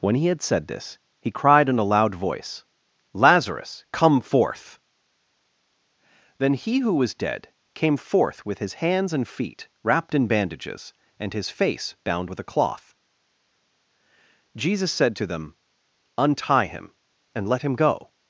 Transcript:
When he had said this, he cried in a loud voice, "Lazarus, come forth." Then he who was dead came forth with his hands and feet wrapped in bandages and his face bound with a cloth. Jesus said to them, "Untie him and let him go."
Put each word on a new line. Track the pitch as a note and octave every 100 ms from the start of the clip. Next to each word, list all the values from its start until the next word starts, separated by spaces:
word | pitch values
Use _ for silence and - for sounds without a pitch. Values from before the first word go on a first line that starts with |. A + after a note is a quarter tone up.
When | G2
he | B2 E3+
had | E3+
said | - F#2+ D2+
this, | - - - _ _
he | -
cried | - C#3+ D3 C3+
in | B2
a | G2+
loud | G#2 A2
voice, | F#2 F#2 C2+ - - _ _ _ _ _
"Lazarus, | F#2 C3 F3 A2 C#2+ - - _
come | - D#3+ C#3
forth." | - C3+ D#2+ - - - _ _ _ _ _ _ _ _ _ _ _ _ _ _ _ _
Then | C3+
he | C#3 - C4
who | A#3+
was | D#3+ A#2+ -
dead | D#2+ G#1 - _ _
came | - D#3+ D3
forth | - F#3+ G2 -
with | G#2 G2
his | G2 -
hands | E3+ F#3 F#3+
and | D#3 A#2+
feet | - A2+ - - _
wrapped | G#2+ C3+ -
in | D3+ A2+
bandages | G#2+ F#2 D2 - - - _ _ _
and | G#2
his | G#2+ F#2+
face | - F#3+ D2+ - -
bound | - F2 F2+
with | F#2
a | -
cloth. | - B2 - _ _ _ _ _ _ _ _ _ _ _ _ _ _ _ _ _
Jesus | A#2 D3+ G3+ F#3
said | - B2+ G#2+
to | F#2+
them, | E2+ D#2 _ _ _ _ _ _ -
"Untie | C#3+ C#3 - C3+ F#2
him | - - _ _ _ _ A#2
and | G2+
let | B2+
him | C#3+ B2
go." | D#3 - - _